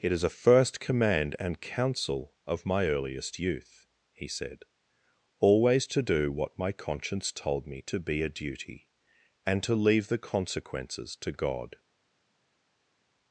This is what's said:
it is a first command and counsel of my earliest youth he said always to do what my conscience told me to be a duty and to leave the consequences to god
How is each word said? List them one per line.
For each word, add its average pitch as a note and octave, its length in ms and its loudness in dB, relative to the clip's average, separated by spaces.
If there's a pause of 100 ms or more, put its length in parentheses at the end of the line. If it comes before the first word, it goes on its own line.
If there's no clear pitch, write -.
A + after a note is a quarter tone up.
it F2+ 100 0
is E2+ 120 0
a E2+ 60 2
first - 500 6
command G#2 580 2
and F2+ 240 -4
counsel A#2+ 720 -4 (140)
of D#2 180 -4
my F#2+ 220 0
earliest C2+ 500 -4
youth D#2+ 480 -4 (260)
he - 160 -12
said - 360 -10 (760)
always A#2 480 6
to - 140 0
do D#2 300 2
what C#2+ 260 -4
my F#2+ 140 -2
conscience - 600 -6
told C#2+ 360 -4
me C2+ 160 -10
to - 160 -6
be D#2 240 -2
a D#2 60 -2
duty C#2 600 -10 (560)
and G2 160 2
to A#2 140 0
leave G#2+ 320 4
the A#2+ 100 0
consequences - 1000 -6
to - 140 -6
god C2 440 -6 (1600)